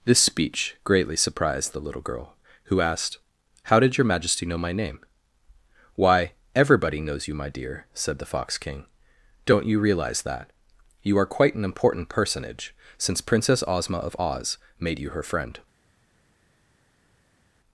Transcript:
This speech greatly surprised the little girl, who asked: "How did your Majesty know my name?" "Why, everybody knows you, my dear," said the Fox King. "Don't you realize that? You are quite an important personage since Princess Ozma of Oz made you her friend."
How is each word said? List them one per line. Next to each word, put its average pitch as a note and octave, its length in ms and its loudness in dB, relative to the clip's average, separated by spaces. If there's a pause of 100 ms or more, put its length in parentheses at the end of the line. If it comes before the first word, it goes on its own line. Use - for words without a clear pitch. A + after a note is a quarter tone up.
This A#2+ 160 6
speech - 640 0
greatly F#2 320 2
surprised D2+ 580 -2
the D2 80 -8
little D2 200 -10
girl, - 340 -10 (300)
who F#2 160 2
asked: E2 380 -2 (440)
"How A2 180 6
did B2+ 160 4
your C3+ 80 4
Majesty F2 420 0
know E2+ 100 -4
my E2+ 140 -4
name?" F2+ 300 -6 (960)
"Why, F2+ 380 4 (200)
everybody A2 460 4
knows D2 260 -6
you, D2+ 80 -6
my D2 140 -6
dear," C2+ 440 -10
said D2+ 260 -6
the C#2+ 120 -10
Fox - 260 -4
King. C#2 300 -10 (580)
"Don't G2+ 220 4
you G#2+ 140 2
realize E2+ 420 0
that? B1 280 -8 (520)
You G2+ 160 2
are G2 80 2
quite - 280 2
an G#2+ 100 -4
important F#2 420 0
personage - 680 -6 (240)
since - 240 -2
Princess A#2+ 460 2
Ozma F2+ 300 -2
of - 220 -6
Oz C#2 400 -4 (200)
made E2+ 200 -4
you C#2 120 -8
her E2 120 -8
friend." C#2+ 380 -6 (2250)